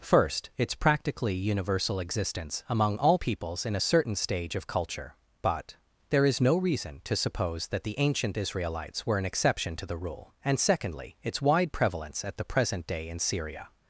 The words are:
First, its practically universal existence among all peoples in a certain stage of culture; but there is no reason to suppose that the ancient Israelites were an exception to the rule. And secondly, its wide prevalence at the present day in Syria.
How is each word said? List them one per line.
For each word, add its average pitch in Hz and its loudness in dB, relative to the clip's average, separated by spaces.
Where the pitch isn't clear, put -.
First, - 4
its - 0
practically 143 0
universal 98 0
existence 90 -4
among 107 2
all 165 4
peoples 90 -4
in 104 0
a 92 0
certain 120 2
stage 87 -4
of - -4
culture; - -6
but 82 -2
there 139 4
is 139 4
no 131 6
reason 151 -2
to 110 -2
suppose 85 -2
that - -4
the 107 -4
ancient 135 0
Israelites 82 -4
were 107 2
an 95 0
exception 92 0
to 90 -8
the 82 -4
rule. 82 -8
And 139 0
secondly, - -2
its - -4
wide 147 4
prevalence 87 -2
at 101 -8
the - -4
present 101 0
day 82 -4
in 82 -8
Syria. 78 -4